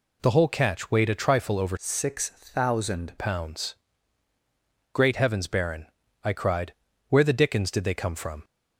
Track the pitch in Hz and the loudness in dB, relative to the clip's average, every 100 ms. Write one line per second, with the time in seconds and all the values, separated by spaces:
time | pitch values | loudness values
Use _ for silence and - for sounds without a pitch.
0 | _ _ 127 131 165 - 123 85 - 113 | _ _ 2 4 2 2 0 0 0 2
1 | 110 107 - 135 - 101 95 95 - - | 2 0 2 2 2 -2 -2 -4 -6 -4
2 | 143 139 - _ - - 127 117 104 87 | -6 -6 -10 _ -8 -2 0 0 -2 -6
3 | 87 - 110 90 80 78 - - _ _ | -8 -8 -4 -4 -6 -8 -10 -10 _ _
4 | _ _ _ _ _ _ _ _ _ - | _ _ _ _ _ _ _ _ _ 2
5 | 131 123 127 104 87 98 87 80 78 _ | 2 4 0 0 -2 -2 -2 -6 -14 _
6 | _ _ 107 98 101 87 87 _ _ _ | _ _ -6 -2 0 0 -4 _ _ _
7 | _ 135 147 127 147 107 95 107 95 90 | _ 4 4 4 2 2 0 -2 -2 -2
8 | 95 82 82 78 - _ _ | -4 -6 -8 -10 -16 _ _